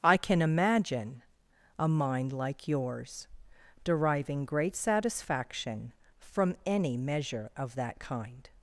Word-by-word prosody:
I 175 +2 +10
can 185 -2 +3
imagine 160 - +2 0.6
a 160 - +2
mind 135 -4 +1
like 135 +1 -4
yours 135 -5 -3 0.6
deriving 150 -4 +1
great 150 +6 0
satisfaction 130 - -1 0.3
from 185 -2 0
any 185 -10 +1
measure 130 -4 -3
of 135 -2 -6
that 125 -3 -5
kind. 125 +1 -9
140 Hz, 110 wpm, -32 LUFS, 130-170 Hz, 0.6 s, I